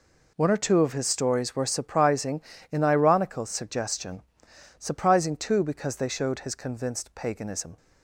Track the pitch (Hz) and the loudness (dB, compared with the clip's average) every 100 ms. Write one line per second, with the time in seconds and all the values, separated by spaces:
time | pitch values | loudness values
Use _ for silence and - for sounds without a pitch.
0 | _ _ _ - 160 214 - 180 151 135 | _ _ _ -2 0 2 4 4 4 0
1 | 127 - 127 123 123 - 135 - 135 160 | -4 0 2 2 0 -4 -4 -4 -2 4
2 | 147 143 131 151 - - - 151 151 147 | 4 4 -2 -6 -10 -20 -6 0 2 6
3 | 151 185 185 - 113 - 110 123 110 - | 6 4 2 -6 -8 -8 -6 -6 -4 -6
4 | 98 92 _ _ _ - - _ - 151 | -8 -12 _ _ _ -20 -20 _ -10 0
5 | 185 185 160 147 - 214 156 143 143 - | 4 4 2 -6 0 0 0 -2 -6 -4
6 | 127 - 135 131 131 - 131 120 127 120 | -6 -2 -4 -4 -8 -8 -8 -6 -6 -6
7 | - - 123 107 104 95 82 98 _ _ | -12 -8 -8 -6 -8 -8 -10 -16 _ _